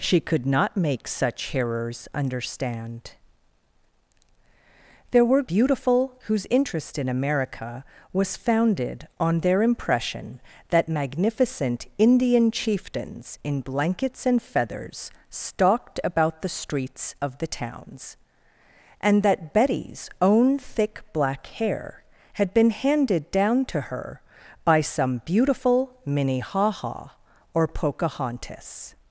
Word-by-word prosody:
She 175 - +4
could 155 -5 -2
not 135 +9 +2
make 150 - -1
such - - -2
hearers 120 -2 -3
understand. 120 -3 -5 2.0
There 245 -1 +7
were 265 +4 +4
beautiful 250 +4 +2
whose 215 -3 -1
interest 245 - 0
in 130 - -2
America 130 -2 -3 0.3
was 190 0 0
founded 225 - 0
on 165 0 +1
their 185 +3 +3
impression 235 +2 -1 0.3
that 165 -2 +2
magnificent 155 - -1
Indian 240 0 +6
chieftains 215 -4 -5
in 145 -1 -3
blankets 155 - -3
and 250 -2 +3
feathers - - -4 0.2
stalked 195 +4 0
about 160 -1 +1
the 185 -3 -4
streets 135 -3 -5
of 140 -2 -5
the 165 - -4
towns, 120 -6 -10 0.8
and 205 0 +4
that 190 -6 +2
Betty's 250 +5 0
own 240 +9 +6
thick 215 -4 -3
black 135 -3 -1
hair 225 -1 -5 0.3
had 200 -3 0
been 230 +1 +6
handed 225 - +1
down 215 +7 +3
to - - -3
her - - -9 0.5
by 160 -2 +6
some 130 -4 -1
beautiful 255 - +2
Minnehaha 145 - -1 0.5
or 165 -1 +3
Pocahontas. 145 -5 -5
180 Hz, 110 wpm, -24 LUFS, 140-230 Hz, 2.0 s, There